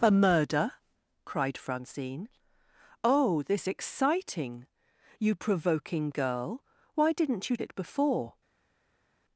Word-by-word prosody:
"A 225 Hz, -, +9 dB
murder?" 190 Hz, -6 st, +5 dB, 0.5 s
cried 135 Hz, -1 st, -2 dB
Francine. 130 Hz, -, -6 dB, 0.8 s
"Oh, 235 Hz, -, +4 dB
this 200 Hz, +4 st, -1 dB
exciting! 185 Hz, -, -1 dB, 0.5 s
You 215 Hz, -1 st, +3 dB
provoking 165 Hz, -6 st, 0 dB
girl, 135 Hz, -, -3 dB, 0.3 s
why 310 Hz, +1 st, +5 dB
didn't 270 Hz, -, -1 dB
you 245 Hz, -, +2 dB
it -, -, -7 dB
before?" 280 Hz, -, -1 dB
185 Hz, 95 wpm, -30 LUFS, -, 0.8 s, A